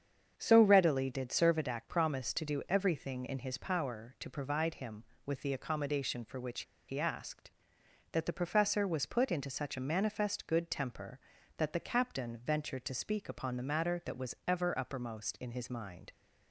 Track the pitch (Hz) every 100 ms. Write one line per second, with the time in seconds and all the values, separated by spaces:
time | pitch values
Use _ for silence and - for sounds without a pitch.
0 | _ _ _ _ - 226 208 196 170 135
1 | 135 131 127 - 170 156 131 117 _ 175
2 | 160 139 - - 147 143 - 196 190 143
3 | 135 127 127 135 131 - - 180 139 110
4 | 117 - - - 135 151 160 - 123 107
5 | - - - 139 139 135 - 156 143 147
6 | 131 123 117 131 123 - - _ _ 135
7 | 160 120 - - - _ _ _ _ _
8 | _ 165 156 160 175 214 202 208 202 156
9 | - - 262 151 135 - 147 - 131 170
10 | 208 - 208 - - 165 170 - 127 -
11 | 104 120 - - _ - 156 170 - 240
12 | 254 - 120 117 123 151 - 131 - 131
13 | - 214 - - 131 123 131 151 170 175
14 | - 131 127 - - 180 175 131 127 131
15 | 120 110 - - 123 120 113 123 101 90
16 | 101 _ _ _ _